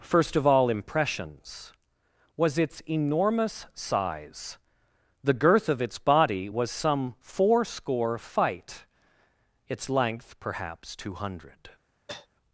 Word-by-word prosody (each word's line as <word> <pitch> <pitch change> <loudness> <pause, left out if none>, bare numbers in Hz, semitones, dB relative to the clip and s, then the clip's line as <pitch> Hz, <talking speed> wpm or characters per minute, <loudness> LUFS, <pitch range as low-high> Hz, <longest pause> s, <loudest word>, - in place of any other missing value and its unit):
First 170 -1 +2
of 150 -2 +3
all 135 -2 +7
impressions 105 - -4 0.6
was 160 -1 +1
its 160 -4 -1
enormous 190 +9 0
size; 80 -6 -5 0.7
the 140 +1 +4
girth 170 - +5
of 140 -4 +1
its 120 - -4
body 140 -10 +4
was 120 +3 -3
some 140 -6 -1
fourscore 165 - +1
fight, - - -3 0.8
its - - -7
length 120 -3 -2
perhaps - - -8
two 100 - -10
hundred. 95 -4 -11
135 Hz, 105 wpm, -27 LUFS, 110-160 Hz, 0.8 s, all